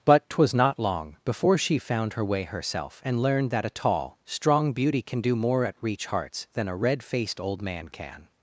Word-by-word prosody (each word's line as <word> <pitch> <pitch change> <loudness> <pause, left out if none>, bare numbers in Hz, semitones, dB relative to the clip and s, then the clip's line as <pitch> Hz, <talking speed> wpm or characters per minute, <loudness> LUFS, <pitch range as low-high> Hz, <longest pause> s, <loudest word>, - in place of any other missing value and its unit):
But 145 0 +8
'twas 155 -6 +4
not 125 +1 +4
long 85 -8 -3
before 175 +10 +4
she 160 -1 +2
found 110 -3 -2
her 110 - -2
way 100 -1 -1
herself 85 - -6
and 125 -2 -1
learned 135 -1 +2
that 115 -3 0
a 110 - -3
tall, - - -1
strong 150 -1 +2
beauty 135 0 +1
can 125 - -4
do 125 +1 +2
more 125 +2 +2
at 110 - -3
reach 110 -4 -4
hearts - - -4
than 105 -4 -3
a 90 - -5
red 125 +4 +1
faced 115 -8 -3
old 100 +2 -4
man 85 -5 -7
can. - - -14
120 Hz, 215 wpm, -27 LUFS, 100-135 Hz, -, But